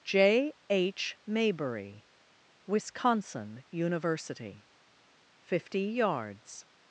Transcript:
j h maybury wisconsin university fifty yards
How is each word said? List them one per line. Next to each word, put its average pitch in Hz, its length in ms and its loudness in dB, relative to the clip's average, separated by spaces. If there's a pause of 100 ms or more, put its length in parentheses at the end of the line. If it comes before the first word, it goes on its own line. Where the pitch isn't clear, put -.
j 214 500 4 (140)
h 190 480 0 (120)
maybury 147 800 -2 (580)
wisconsin 185 1040 -2
university 160 960 -4 (720)
fifty - 480 -2
yards 165 800 -2 (240)